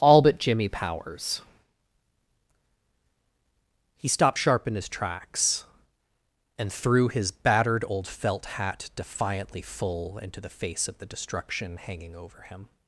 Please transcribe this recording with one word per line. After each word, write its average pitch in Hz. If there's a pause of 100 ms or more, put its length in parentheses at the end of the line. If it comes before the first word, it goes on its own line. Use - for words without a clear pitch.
All 151
but 147
Jimmy 113
Powers. - (2500)
He -
stopped -
sharp 127
in 113
his 98
tracks, - (960)
and 104
threw 123
his 104
battered 113
old 98
felt -
hat -
defiantly 98
full 90
into 101
the -
face -
of -
the 101
destruction -
hanging 85
over -
him. 98 (200)